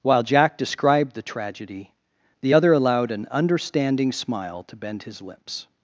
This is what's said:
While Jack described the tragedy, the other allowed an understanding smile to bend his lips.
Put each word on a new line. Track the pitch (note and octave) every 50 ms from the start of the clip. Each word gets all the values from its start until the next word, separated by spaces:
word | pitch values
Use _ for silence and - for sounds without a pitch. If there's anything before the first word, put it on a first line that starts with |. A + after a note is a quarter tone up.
| -
While | C3 C3 A#2+ A2+
Jack | - C#3 C#3+ D3+ D3+ -
described | - C3+ - - - - C#3+ C#3+ D3 D3 C3+ _
the | A2+
tragedy, | - - - A#2 G#2 G#2 G2 - G#2+ F#2+ G2 F#2+ F#2+ _ _ _ _ _ _ _ _ _ _ _
the | - C3+ D3
other | D#3 E3 F3
allowed | D#3+ C#3+ C3 B2+ B2 A#2+ B2 A2+
an | A2+ G#2 A2 -
understanding | B2 C#3 E3 F3 F3 D#3+ - - - D3+ C#3 C3+ C3+ C3 C3+ C3 A#2+
smile | - - - A#2 G2+ F#2 F2 F2 F2 F#2
to | - -
bend | G#2+ A2 G#2 G#2 G2+ -
his | A#2+ G#2 -
lips. | G2 F#2 - _ _ - - - - _ _ _